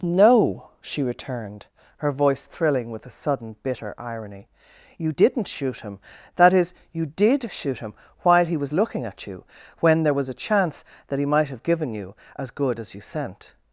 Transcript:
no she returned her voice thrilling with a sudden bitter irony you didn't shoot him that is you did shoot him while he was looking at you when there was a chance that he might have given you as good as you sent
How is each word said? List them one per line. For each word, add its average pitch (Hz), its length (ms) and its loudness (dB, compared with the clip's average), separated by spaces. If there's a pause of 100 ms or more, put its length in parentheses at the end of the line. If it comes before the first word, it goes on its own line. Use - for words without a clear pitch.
no 180 680 4 (100)
she - 220 -6
returned 117 640 -8 (300)
her 147 140 -2
voice 139 360 0
thrilling 135 420 -2
with 110 160 -10
a 123 60 -14
sudden 120 500 -4
bitter 120 360 -6
irony 110 500 -12 (500)
you 160 140 -2
didn't 196 380 2
shoot - 340 -6
him 101 180 -12 (380)
that 180 160 8
is 180 200 2 (200)
you 165 120 -4
did 214 460 2
shoot - 280 -4
him 107 140 -10 (280)
while 175 240 6
he 160 120 -2
was 139 160 -4
looking 160 340 -2
at - 220 -10
you 95 180 -12 (340)
when 160 240 4
there 151 100 2
was 135 160 0
a 127 60 -6
chance 196 500 0 (220)
that 139 120 -4
he 143 60 0
might 147 240 2
have 127 140 -12
given 160 300 0
you 101 220 -8 (220)
as 135 140 -6
good 131 300 -2
as 110 140 -10
you 98 60 -12
sent - 540 -8 (180)